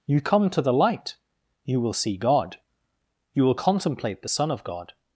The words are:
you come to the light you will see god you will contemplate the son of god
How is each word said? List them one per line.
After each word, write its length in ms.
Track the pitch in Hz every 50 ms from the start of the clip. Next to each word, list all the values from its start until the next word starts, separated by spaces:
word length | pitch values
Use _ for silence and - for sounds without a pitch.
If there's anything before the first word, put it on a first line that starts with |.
| _
you 160 | - 143 147
come 280 | - - 202 208 208 185
to 120 | - 165
the 120 | 131 135 123
light 420 | 135 180 233 202 - - - - _ _ _ _ _ _ _ _ _ _
you 140 | - 127 127
will 140 | 117 113
see 240 | 107 - - 113 101
god 420 | 95 110 120 143 135 87 90 - - _ _ _ _ _ _ _ _ _ _ _ _ _ _ _
you 100 | - 127
will 100 | 131 123
contemplate 680 | - - 185 196 196 - 170 131 - - 110 95 -
the 80 | - -
son 220 | - - 147 156
of 140 | 143 117
god 300 | - - 87 87 87 - _ _ _ _ _